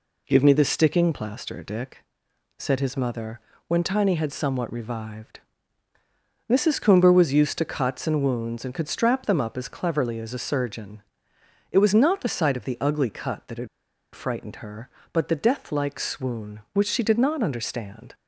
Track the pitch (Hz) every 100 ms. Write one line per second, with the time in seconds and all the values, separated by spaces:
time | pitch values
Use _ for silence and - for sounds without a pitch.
0 | _ _ _ 135 143 143 143 - 156 180
1 | 170 147 107 107 - - 80 107 131 -
2 | _ _ _ _ _ _ - 131 135 -
3 | 123 117 110 113 _ _ _ 170 170 202
4 | 202 165 156 - 143 131 123 120 110 113
5 | 110 107 110 - _ _ _ _ _ _
6 | _ _ _ _ - 247 320 - - 185
7 | 180 180 160 143 147 - 165 - 131 -
8 | - 156 139 120 117 117 127 127 160 -
9 | 226 254 - 170 113 139 123 - 175 151
10 | 120 113 110 120 - 139 123 113 101 101
11 | _ _ _ _ _ _ _ 190 196 214
12 | 294 392 - - 151 131 131 123 143 151
13 | 123 - 139 110 - 117 120 _ _ _
14 | _ - 131 120 107 - 107 107 123 _
15 | _ 170 147 165 233 285 - 143 143 -
16 | - - 131 117 107 107 _ 196 208 -
17 | 214 220 269 311 185 120 - 120 101 -
18 | 120 -